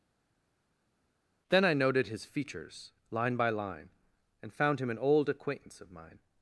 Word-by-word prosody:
Then 185 +1 +6
I 175 - +6
noted 130 -1 +3
his 105 -2 -9
features 145 +4 -9 0.2
line 120 +2 -1
by 120 -1 +2
line, 100 -7 -6 0.5
And 110 -2 -15
found 145 +5 +1
him 130 -2 -4
an 115 -1 -5
old 145 +2 +3
acquaintance 140 -1 -6
of - - -20
mine. 80 -2 -20
125 Hz, 150 wpm, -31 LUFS, 105-145 Hz, 0.5 s, Then